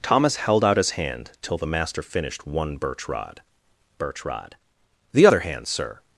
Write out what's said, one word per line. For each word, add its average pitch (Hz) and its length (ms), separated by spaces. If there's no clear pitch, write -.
Thomas 139 360
held 107 260
out 101 140
his 95 140
hand 64 400
till - 160
the 82 100
master 80 340
finished - 460
one 76 300
birch 67 300
rod 50 340
birch - 280
rod. 57 320
"The 160 140
other 143 140
hand, 76 280
sir!" 58 340